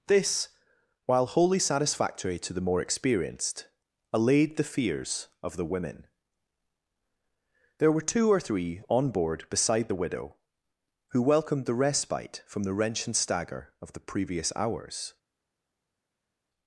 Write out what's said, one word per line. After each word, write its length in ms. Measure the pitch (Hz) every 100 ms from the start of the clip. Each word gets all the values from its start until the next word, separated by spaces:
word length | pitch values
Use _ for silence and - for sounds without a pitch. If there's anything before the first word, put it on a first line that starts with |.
| -
This, 420 | 196 - - - _ _ _ _ _
while 200 | - 127
wholly 340 | 127 170 175 190
satisfactory 800 | - 139 147 - 104 - 95 87
to 140 | -
the 80 | 90
more 200 | 92 90
experienced, 840 | - - 135 107 71 62 - - - _ _ _ _
allayed 440 | 113 113 143 156 156
the 60 |
fears 640 | 147 - 110 71 64 - - _
of 160 | 85 85
the 80 |
women 420 | 82 92 78 52 - _ _ _ _ _ _ _ _ _ _ _ _ _ _ _ _ _
there 100 | 156
were 80 | 156
two 320 | 156 233 220
or 80 | 190
three 460 | - 98 87 90 -
on 200 | 117 139
board 360 | 98 80 80 -
beside 400 | - - 113 113
the 80 |
widow 400 | 92 82 64 69 _ _ _ _ _ _ _ _
who 120 | 127
welcomed 460 | 123 151 156 143 123
the 80 |
respite 680 | 120 139 143 - 69 57 - -
from 160 | 104
the 100 | 98
wrench 340 | 98 107 117 -
and 80 |
stagger 600 | 110 - 92 82 64 - _
of 100 | -
the 80 | -
previous 500 | - 101 98 85 78 -
hours. 560 | 113 92 - - - _ _ _ _ _ _ _ _ _ _ _ _ _ _ _